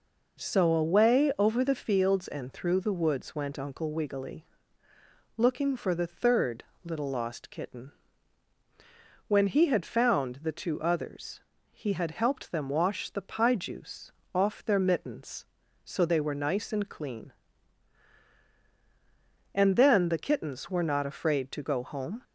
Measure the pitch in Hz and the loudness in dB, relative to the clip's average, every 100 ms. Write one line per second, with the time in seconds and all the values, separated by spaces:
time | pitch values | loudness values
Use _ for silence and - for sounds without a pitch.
0 | _ _ _ _ - 196 170 165 160 196 | _ _ _ _ -2 2 4 4 4 4
1 | 220 254 294 - 208 226 254 269 - 196 | 6 6 2 2 2 2 0 0 0 2
2 | 185 190 185 147 131 - 175 185 196 180 | 2 0 -2 -8 -8 -4 0 0 0 0
3 | 160 139 - - 143 143 139 - 156 151 | 0 0 -4 -6 -4 -4 -8 -4 -4 -2
4 | 147 135 - 160 _ _ _ _ _ _ | -4 -4 -8 -10 _ _ _ _ _ _
5 | _ _ _ - 240 254 277 269 196 170 | _ _ _ 0 0 2 -2 0 -2 0
6 | 170 - 240 240 135 117 - _ 165 156 | -2 0 2 2 0 -2 -14 _ -8 -4
7 | 143 131 117 - - - - 123 131 _ | -2 -2 -4 -6 -14 -10 -10 -10 -14 _
8 | _ _ _ _ _ _ _ _ - - | _ _ _ _ _ _ _ _ -20 -20
9 | - - _ 202 202 233 330 233 - 233 | -20 -20 _ 2 4 4 4 2 0 0
10 | 247 170 131 127 156 - 180 151 170 175 | 2 2 0 -4 -6 -4 -6 -2 0 0
11 | - - - - _ _ _ _ 208 170 | -4 -10 -14 -16 _ _ _ _ -2 0
12 | 165 - 233 277 - 160 135 143 180 202 | -2 0 -2 -2 -4 -4 -2 0 0 -2
13 | - - - - 233 233 151 - - - | -6 -8 -8 0 2 2 -4 -10 -12 -18
14 | - _ _ 180 202 - - 202 185 175 | -18 _ _ 0 0 0 0 2 2 0
15 | 135 117 - - - _ _ _ - - | -2 -12 -12 -16 -16 _ _ _ -10 -2
16 | 165 165 151 143 143 196 - 208 202 - | 2 2 0 -2 -2 -2 -2 -4 -4 -6
17 | 147 113 - _ _ _ _ _ _ _ | -6 -6 -12 _ _ _ _ _ _ _
18 | _ _ _ _ _ _ _ _ _ _ | _ _ _ _ _ _ _ _ _ _
19 | _ _ _ _ _ - 196 190 277 214 | _ _ _ _ _ 2 4 6 6 6
20 | 175 165 - 294 156 131 - 180 165 143 | 2 -2 0 0 0 -8 -4 -2 0 0
21 | 139 - 160 143 131 - 139 131 127 143 | -2 -2 0 0 -2 -6 -2 -2 -2 -6
22 | 135 226 _ | -6 -8 _